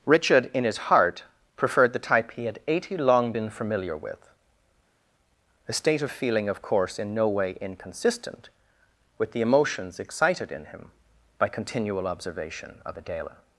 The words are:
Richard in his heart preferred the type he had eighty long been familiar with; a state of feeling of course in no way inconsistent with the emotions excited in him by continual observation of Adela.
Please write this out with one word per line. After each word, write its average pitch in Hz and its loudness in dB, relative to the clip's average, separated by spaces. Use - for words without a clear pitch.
Richard 143 6
in 127 2
his 110 0
heart 95 4
preferred 127 4
the 123 -4
type 117 2
he 120 -8
had 107 -6
eighty 180 -2
long 123 4
been 110 -4
familiar 101 -4
with; - -12
a 147 -6
state 156 0
of 143 -4
feeling 110 0
of 98 -4
course 95 0
in 104 -6
no 110 2
way 98 0
inconsistent - -6
with 110 -2
the 117 -2
emotions 117 2
excited 156 -2
in 73 -10
him - -18
by 101 4
continual 104 -4
observation 85 -8
of 80 -10
Adela. 82 -10